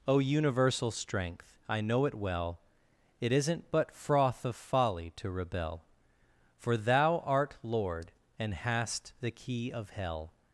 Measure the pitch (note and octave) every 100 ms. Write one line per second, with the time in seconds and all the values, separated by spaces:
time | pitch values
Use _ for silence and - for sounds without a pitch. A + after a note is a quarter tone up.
0 | - C#3 C3+ D3 D3+ B2 C3 - A#2+ -
1 | - G#2 F2 F2 - _ - G#2+ G#2+ A#2+
2 | C#3+ A2+ G2+ F2 E2+ E2+ _ _ _ _
3 | _ _ A#2+ C3+ C#3+ E3+ - D#3+ - -
4 | - C#3+ C3+ A#2 B2+ - - C3 A#2+ F2
5 | E2+ - G2 F#2 F2 F#2 D#2+ E2 _ _
6 | _ _ _ _ _ _ A#2+ A#2 G#2+ C3
7 | D#3 E3+ - C#3 C#3+ - A2+ A2+ F#2+ E2
8 | E2 _ _ - A2 E2+ A#2+ A#2 A2+ -
9 | - - A#2+ - - A#2+ A#2+ A#2+ G#2+ -
10 | F2+ D#2+ D#2 _ _